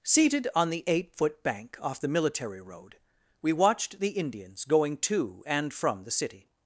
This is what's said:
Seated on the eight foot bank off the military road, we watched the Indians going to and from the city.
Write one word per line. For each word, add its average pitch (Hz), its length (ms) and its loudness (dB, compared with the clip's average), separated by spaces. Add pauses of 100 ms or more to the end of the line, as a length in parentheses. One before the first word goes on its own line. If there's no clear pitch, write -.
Seated 285 520 4
on 170 160 4
the 165 160 -6
eight 180 280 0
foot 151 280 0
bank 113 360 -4
off 135 220 -4
the 151 80 -2
military 139 540 -2
road, 90 340 -18 (460)
we 156 100 2
watched 196 480 2
the 196 100 0
Indians 107 540 -6
going 147 340 2
to 117 500 -2
and 147 260 -2
from 107 300 -2
the 98 80 -10
city. - 400 -6 (140)